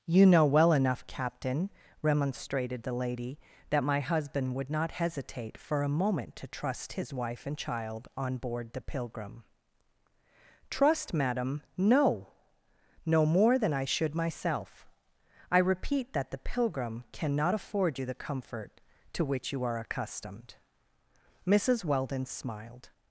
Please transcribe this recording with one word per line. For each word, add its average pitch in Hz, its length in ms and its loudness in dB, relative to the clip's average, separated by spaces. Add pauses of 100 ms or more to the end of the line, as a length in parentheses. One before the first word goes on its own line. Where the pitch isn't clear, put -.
"You 185 200 8
know 175 200 10
well 156 280 6
enough, 131 320 2
captain," 135 640 -4 (320)
remonstrated 139 800 0
the 123 120 -4
lady 123 460 -4 (300)
"that 147 140 2
my 143 160 2
husband 139 560 -2
would 135 160 -4
not 156 280 -2
hesitate 135 600 -6
for 143 240 -2
a 143 60 0
moment 156 480 0
to - 100 -10
trust - 460 -6
his 139 200 -6
wife 120 320 -6
and 151 100 -4
child 113 520 -6 (100)
on 131 200 -2
board 120 360 -6
the 127 80 -6
'Pilgrim.'" 113 600 -6 (1300)
"Trust, - 420 2
madam! 131 480 -2 (160)
No! 196 520 2 (760)
no 160 220 4
more 214 320 4
than 190 140 2
I 135 120 0
should 151 300 -2
myself. 165 720 -4 (640)
I 180 80 6
repeat 190 540 0
that 139 180 -2
the 131 80 -8
'Pilgrim' 131 720 -2
cannot 151 440 0
afford 190 460 -2
you 131 80 -4
the 123 100 -4
comfort - 680 -8 (320)
to 170 100 2
which 135 260 -2
you 127 140 -2
are 117 140 0
accustomed." 110 800 -8 (880)
Missus 208 400 2
Weldon 131 400 0
smiled. 113 640 -10 (200)